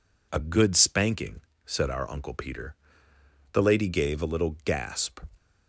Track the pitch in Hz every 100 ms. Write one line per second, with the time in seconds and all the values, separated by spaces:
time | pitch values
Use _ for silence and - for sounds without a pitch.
0 | _ _ _ - 76 92 110 87 - 101
1 | 107 110 - - _ _ - - 71 64
2 | 65 73 69 - 73 65 67 - _ _
3 | _ _ _ _ _ - 104 107 104 87
4 | 71 76 82 80 85 76 - 76 55 -
5 | - - - - _ _